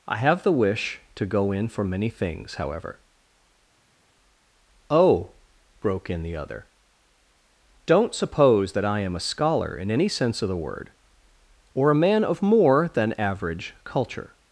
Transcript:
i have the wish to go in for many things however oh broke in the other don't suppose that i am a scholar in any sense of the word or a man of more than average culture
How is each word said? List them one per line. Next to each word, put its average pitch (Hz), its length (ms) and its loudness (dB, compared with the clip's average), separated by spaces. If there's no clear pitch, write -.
i 104 100 -4
have 151 240 2
the 202 100 2
wish 110 480 0
to 107 140 -4
go 101 240 0
in 101 160 -2
for 107 160 -6
many 98 260 -2
things 87 460 -6
however 76 460 -8
oh 151 440 4
broke 95 280 -4
in 85 120 -4
the 82 160 -8
other 57 300 -12
don't 202 300 2
suppose 117 560 2
that 98 140 -2
i 104 140 0
am 95 140 -4
a 87 120 -8
scholar 151 500 -2
in 95 160 -6
any 156 160 0
sense 123 340 -2
of 107 60 -4
the 92 80 -4
word 64 360 -10
or 139 160 2
a 147 120 4
man 214 220 2
of - 180 -2
more 170 460 4
than 113 320 0
average 98 540 -4
culture - 520 -6